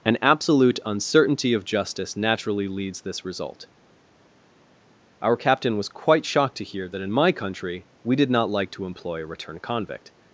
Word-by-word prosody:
An 110 +1 +3
absolute 145 -3 +5
uncertainty 125 +5 +3
of 110 -4 0
justice 100 -1 -3
naturally 105 -2 0
leads 95 -2 -7
this - - -8
result. 95 -1 -9 1.5
Our 120 +1 +3
captain 130 -4 +2
was 100 0 -3
quite 155 0 +3
shocked 140 -3 +1
to 105 - -6
hear 95 -2 -8
that 95 +1 -8
in 95 +1 -6
my 160 +9 +4
country 95 -2 -8 0.2
we 125 +3 +1
did 140 -2 +3
not 115 -3 +2
like 100 -2 -2
to 95 - -8
employ 85 -2 -8
a - - -9
returned 80 0 -12
convict. 115 -5 -7
105 Hz, 170 wpm, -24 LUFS, 95-130 Hz, 1.5 s, absolute